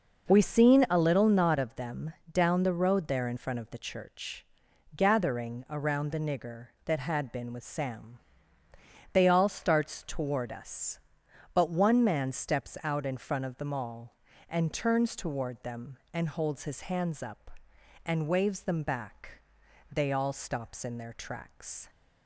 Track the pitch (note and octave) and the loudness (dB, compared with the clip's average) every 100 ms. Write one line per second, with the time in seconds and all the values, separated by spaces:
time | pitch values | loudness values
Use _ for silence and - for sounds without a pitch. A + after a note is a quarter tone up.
0 | _ _ - G3+ G3 - A#3+ C4+ C4 F3+ | _ _ 4 6 6 6 8 8 6 4
1 | D#3+ F3+ A3 G3 E3+ C#3+ B2+ - A#2+ B2+ | 4 6 6 4 4 2 -2 -6 -8 -6
2 | D3+ - - F3+ E3+ F3+ F#3 F3 F#3 G3 | -10 -12 -2 2 4 4 2 2 2 2
3 | D3+ C3+ B2 A#2+ - A#2+ A2 C3+ - A2+ | 0 -2 -2 -4 -4 -6 -6 -10 -10 -10
4 | - - - - _ _ _ _ - D3 | -12 -14 -12 -14 _ _ _ _ -20 2
5 | F#3+ A3 E3+ A#2+ A#2 A#2+ - D3 D3 D3 | 4 4 2 -2 -4 -10 -8 -4 -2 0
6 | D3 D#3 D3+ C#3 A#2+ A#2 A#2+ _ - D#3 | -2 -2 -2 -4 -8 -14 -18 _ -4 -2
7 | C3 D3+ C3+ B2 A#2+ A#2+ - - C3+ A2 | 0 -2 -2 -6 -8 -8 -8 -6 -6 -6
8 | A2 A#2+ _ _ _ _ _ - - - | -14 -20 _ _ _ _ _ -20 -20 -20
9 | - F#3+ F3+ F3+ G3+ - - D#3 D3+ - | -2 4 6 6 2 0 2 2 0 -10
10 | - - C#3+ C#3+ A#2+ G2 - - - - | -8 -4 -2 -2 -4 -10 -14 -10 -10 -10
11 | _ _ _ - - - E3+ E3+ G3+ A#3+ | _ _ _ -20 -2 0 2 4 4 6
12 | A#3 D3+ C3 - - C#3+ - - D#3 D3 | 4 2 -2 -6 -2 -2 -2 -8 -4 -2
13 | C#3 D3 - C#3 C3 B2+ D3 C#3 A#2+ A#2 | -2 -6 -4 -4 -4 -6 -6 -4 -6 -10
14 | A#2+ _ _ - - E3+ E3 - A3+ A#3 | -16 _ _ -20 -6 -2 0 0 0 2
15 | A#3 - E3+ C#3 B2+ A#2+ A#2+ A#2+ B2+ C3 | 0 -2 -6 -4 -4 -6 -10 -10 -12 -16
16 | _ E3+ E3 E3+ D#3 C#3+ - - - F3+ | _ -4 -4 -2 -2 -2 -8 -8 -4 -2
17 | F3 D3+ A#2 G#2 - - - - - - | -2 -4 -10 -12 -16 -18 -18 -20 -20 -14
18 | - E3 D3+ F3+ G3+ F#3+ - E3 D3+ B2+ | -4 -2 2 2 0 -2 -2 -2 -2 -4
19 | G#2+ - - - _ _ _ - - C#3 | -6 -14 -20 -20 _ _ _ -20 -8 -2
20 | C#3+ C3+ C#3 C3+ - B2 A2+ - B2 A#2 | 0 0 -2 -4 -6 -8 -8 -10 -8 -8
21 | A#2 - - A#2+ - _ - - - _ | -10 -14 -12 -12 -12 _ -16 -16 -18 _
22 | _ _ | _ _